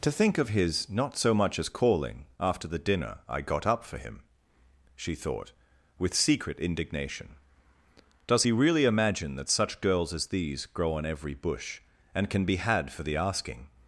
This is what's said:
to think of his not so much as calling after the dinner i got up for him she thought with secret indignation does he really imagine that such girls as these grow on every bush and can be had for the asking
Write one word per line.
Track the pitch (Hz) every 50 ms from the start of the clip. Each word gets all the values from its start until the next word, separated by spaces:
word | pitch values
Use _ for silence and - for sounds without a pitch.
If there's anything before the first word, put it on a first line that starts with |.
to | - 151
think | 147 - 208 214 170
of | - 107 -
his | 104 104 90 85 78 - - -
not | 98 110 135 143 -
so | - - 117 110
much | 104 101 92 - -
as | 78 -
calling | - - 123 120 104 80 69 57 55 62 71 - _ -
after | 87 90 87 - -
the | 80 82 80
dinner | - 101 98 90 65 53 - - _ -
i | 60 71
got | 69 - 78 76 -
up | 101 117 117 -
for | - - 58
him | - 57 53 - - _ _ _ _ _ _ _ _ _ _ _ _ _ _
she | - - 90 80
thought | - - 78 62 52 50 - _ _ _ _ _ _ _ _ _ -
with | 90 90 -
secret | - - - 139 - - 80 71 -
indignation | 80 87 85 82 82 - - 73 69 67 - - - - - - _ _ _ _ _ _ _ _ _ _ _ - _ _ _ _ _
does | - 120 117
he | - 120
really | 117 113 139 165 170 156 139
imagine | 120 107 107 110 107 95 - 85 73 67
that | 67 69 -
such | - - 107 - - -
girls | - 98 92 87 85 76
as | 85 78 -
these | - - 95 85 73 67 65 -
grow | - _ - 85 80 80
on | 78 78
every | 78 80 76 78 76 69
bush | 69 - 85 69 - - - - - _ _ _ _ _ _ -
and | 95 101 101
can | - 98 95
be | 98 98
had | 85 - 117 113 92 73 69
for | - -
the | 76 76 73
asking | 76 90 98 92 - - - - 60 62 - _ _ -